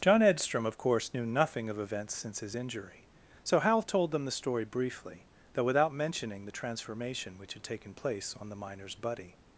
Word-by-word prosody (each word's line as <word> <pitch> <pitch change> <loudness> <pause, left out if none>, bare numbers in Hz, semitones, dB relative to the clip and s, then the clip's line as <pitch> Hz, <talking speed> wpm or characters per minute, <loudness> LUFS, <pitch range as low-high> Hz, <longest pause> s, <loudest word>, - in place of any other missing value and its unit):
John 205 +4 +9
Edstrom 180 - +5
of 110 0 -2
course 115 -2 +2
knew 120 -3 -2
nothing 120 -2 +2
of 105 - -5
events 105 0 -4
since 110 -3 -5
his 110 +1 -7
injury, 120 -6 -8 0.3
so - - +6
Hal 220 +1 +6
told 180 -6 +2
them 155 -2 +1
the 130 - -4
story 120 -3 0
briefly 125 +4 -5 0.3
though 125 - +2
without 145 +5 +5
mentioning 120 -9 -3
the 105 - -11
transformation 115 -3 -5
which 95 -1 -10
had 105 - -14
taken 105 -3 -8
place 100 0 -3
on 105 - -12
the 105 - -10
miner's 100 -1 -10
buddy. 95 -6 -7
115 Hz, 195 wpm, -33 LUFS, 105-130 Hz, 0.3 s, John